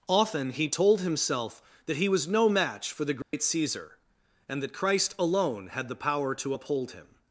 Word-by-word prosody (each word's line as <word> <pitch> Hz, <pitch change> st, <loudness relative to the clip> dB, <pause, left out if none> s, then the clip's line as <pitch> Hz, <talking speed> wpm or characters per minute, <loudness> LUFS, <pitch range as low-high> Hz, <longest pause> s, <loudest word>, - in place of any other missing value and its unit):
Often 185 Hz, -9 st, +2 dB
he 155 Hz, +5 st, 0 dB
told 195 Hz, +7 st, +5 dB
himself 150 Hz, -9 st, -1 dB, 0.2 s
that 160 Hz, -2 st, -2 dB
he 195 Hz, +4 st, +2 dB
was 190 Hz, -4 st, +2 dB
no 220 Hz, +3 st, +5 dB
match 195 Hz, -4 st, +1 dB
for 150 Hz, -, -5 dB
the 150 Hz, -, 0 dB
great 150 Hz, +2 st, -6 dB
Caesar 155 Hz, -2 st, 0 dB, 0.5 s
and 135 Hz, +1 st, -4 dB
that 135 Hz, -, -6 dB
Christ 195 Hz, 0 st, +2 dB
alone 170 Hz, -, 0 dB
had 130 Hz, +6 st, -6 dB
the 130 Hz, -, -7 dB
power 145 Hz, -2 st, -1 dB
to 135 Hz, -1 st, -3 dB
uphold 135 Hz, -2 st, -4 dB
him. -, -, -17 dB
155 Hz, 190 wpm, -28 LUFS, 135-190 Hz, 0.5 s, told